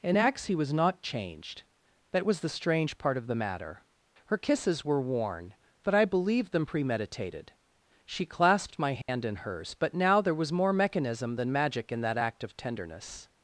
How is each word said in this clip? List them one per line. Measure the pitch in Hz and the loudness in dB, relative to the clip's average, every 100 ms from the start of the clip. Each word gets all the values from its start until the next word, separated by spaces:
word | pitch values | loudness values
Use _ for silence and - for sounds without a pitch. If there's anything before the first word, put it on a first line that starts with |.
In | 180 202 | 4 4
acts | 233 262 - | 4 0 -2
he | |
was | 170 139 | 0 0
not | 156 175 - | 2 2 0
changed. | - 127 92 78 - - _ _ _ _ _ | -8 -6 -6 -10 -14 -16 _ _ _ _ _
That | 185 190 | 0 2
was | 190 | 0
the | 160 | -2
strange | - 175 160 156 - | -2 0 2 0 0
part | 143 127 | -2 -2
of | 117 | -2
the | |
matter. | 117 104 90 80 78 _ _ _ _ _ | -2 -2 -4 -8 -12 _ _ _ _ _
Her | 208 | -4
kisses | - 285 208 160 | 2 2 2 0
were | 147 143 | 0 0
worn, | 127 123 107 85 87 - _ _ | 0 -2 -2 -6 -10 -18 _ _
but | - | 2
I | 202 | 4
believed | 214 185 185 240 214 | 4 2 2 0 0
them | 170 | 0
premeditated. | 156 156 135 110 104 - 92 80 - _ _ _ _ _ - | 0 0 0 0 -2 -4 -6 -8 -16 _ _ _ _ _ -12
She | - 175 | -6 -6
clasped | - 175 202 - - | 4 6 6 2 -2
my | 143 | -2
hand | 123 - 127 | -2 -2 -2
in | 113 101 | -2 -4
hers, | 110 87 82 | -6 -8 -10
but | - 165 | -4 -2
now | 175 185 202 | 2 6 6
there | 190 | 4
was | 156 156 | 0 0
more | 175 190 | 2 2
mechanism | 196 196 175 131 113 120 120 | 2 2 2 -2 -2 -4 -2
than | 123 | 0
magic | 139 147 123 - | 2 0 -2 -4
in | 117 | -2
that | 113 113 | 0 0
act | 117 - | -2 -4
of | 110 - | -12 -8
tenderness. | 123 113 85 80 - - - _ | -6 -6 -8 -12 -14 -16 -18 _